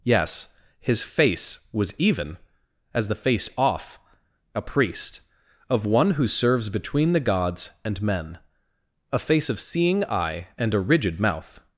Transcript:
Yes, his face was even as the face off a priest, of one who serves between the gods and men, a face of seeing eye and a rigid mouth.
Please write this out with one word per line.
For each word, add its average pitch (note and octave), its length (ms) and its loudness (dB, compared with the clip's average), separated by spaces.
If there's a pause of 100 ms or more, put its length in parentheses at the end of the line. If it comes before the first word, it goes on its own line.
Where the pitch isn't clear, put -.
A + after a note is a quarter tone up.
Yes, G#2 460 0 (300)
his - 240 0
face - 560 0 (120)
was G2+ 280 0
even D#2 380 0 (560)
as A2 140 0
the G#2 80 0
face - 420 0
off B2 420 -2 (540)
a A2 80 -4
priest, - 600 -2 (480)
of A2 160 0
one B2 260 4
who C#3 160 0
serves A#2+ 420 0
between D3 440 -2
the E3+ 60 2
gods F#2 520 -2 (140)
and G2 160 -4
men, F2 380 -4 (760)
a B2 60 0
face D#3+ 300 0
of A2 100 -2
seeing F3+ 460 0
eye E2+ 520 -4
and A2+ 160 0
a G#2 60 2
rigid F#2+ 420 0
mouth. F#2+ 400 -2 (160)